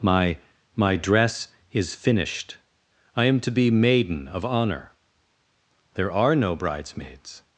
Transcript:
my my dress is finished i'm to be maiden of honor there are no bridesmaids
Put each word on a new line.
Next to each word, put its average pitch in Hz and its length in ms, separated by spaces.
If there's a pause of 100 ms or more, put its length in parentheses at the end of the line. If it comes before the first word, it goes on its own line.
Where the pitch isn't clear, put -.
my 92 380 (360)
my 98 200
dress 107 540 (220)
is 101 220
finished - 640 (580)
i'm 127 260
to 131 100
be 123 180
maiden 113 580
of 90 160
honor 117 500 (1000)
there 95 180
are 117 240
no 98 200
bridesmaids 73 920 (140)